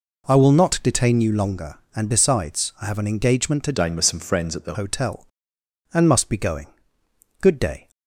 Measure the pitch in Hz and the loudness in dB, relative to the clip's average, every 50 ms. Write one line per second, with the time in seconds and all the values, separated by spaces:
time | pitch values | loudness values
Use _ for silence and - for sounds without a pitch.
0 | _ _ _ _ _ - 135 139 135 139 143 160 185 170 - - - 127 117 - | _ _ _ _ _ 2 4 6 6 6 6 4 4 2 0 -2 -2 -2 0 2
1 | 123 120 120 120 113 110 107 107 98 101 98 87 82 73 - _ _ _ _ 113 | 2 2 2 2 2 0 0 0 -2 -2 -4 -6 -10 -12 -14 _ _ _ _ -6
2 | 110 104 113 107 - - 135 107 85 73 - - - - _ _ - 101 104 104 | -4 -2 0 0 2 2 0 -2 -2 -6 -6 -8 -8 -8 _ _ -10 -8 -6 -4
3 | 104 104 107 107 131 123 127 127 - - 151 147 - 151 135 - 87 85 85 82 | -4 -4 -4 0 2 0 2 0 0 -2 -4 -4 -4 -4 -2 -2 -2 -2 -2 -2
4 | - - - 85 - - 98 87 82 82 78 85 _ - 78 107 98 101 - - | -2 -2 -2 -4 -4 -2 -2 -2 -2 -4 -8 -8 _ -8 -8 -8 -8 -8 -6 -6
5 | 135 107 - - - _ _ _ _ _ _ _ _ _ _ _ _ _ - 170 | -6 -6 -6 -10 -18 _ _ _ _ _ _ _ _ _ _ _ _ _ 0 2
6 | 170 165 131 - - _ 117 101 - 92 80 71 73 - _ _ _ _ _ _ | 4 4 4 2 2 _ -4 -2 -2 -4 -4 -6 -12 -16 _ _ _ _ _ _
7 | _ _ _ _ _ _ _ _ - 190 170 127 - 80 65 - _ _ _ _ | _ _ _ _ _ _ _ _ 4 4 4 4 -4 -4 -4 -8 _ _ _ _
8 | _ | _